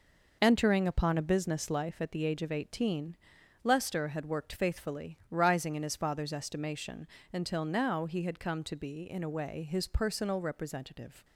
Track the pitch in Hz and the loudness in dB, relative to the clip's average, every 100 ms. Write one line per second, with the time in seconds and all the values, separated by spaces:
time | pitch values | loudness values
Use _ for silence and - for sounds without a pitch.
0 | _ _ _ _ 220 226 214 196 185 - | _ _ _ _ 6 8 6 6 4 4
1 | 170 160 156 190 180 156 - 147 160 - | 4 4 4 2 2 -2 0 -2 -2 -4
2 | 160 160 156 156 156 151 - - 233 156 | -4 0 0 0 -2 -4 -4 -2 0 0
3 | 156 170 - - - _ 226 262 - 165 | -4 -12 -20 -20 -20 _ 2 2 2 -2
4 | 147 151 147 156 - - 185 165 - 143 | -2 -4 -2 -4 -4 0 0 0 -6 -6
5 | 165 160 - 165 170 175 160 151 151 - | -10 -14 -6 4 4 4 0 -2 -4 -2
6 | 156 147 147 151 - 151 151 151 - - | -2 -2 -4 -4 -6 -4 -4 -6 -8 -10
7 | 156 - - 185 175 170 156 190 262 165 | -14 -18 -8 -4 -2 -2 0 0 0 0
8 | 165 180 175 170 180 160 156 151 143 151 | -2 -2 -4 -4 -4 -4 -4 -8 -8 -8
9 | 175 185 160 156 147 - 156 180 - - | -8 -6 -4 -4 -4 -6 -2 -2 0 0
10 | 220 - 208 190 170 - 156 135 131 - | 0 0 -2 0 -2 -4 -6 -6 -10 -14
11 | 117 - _ | -16 -16 _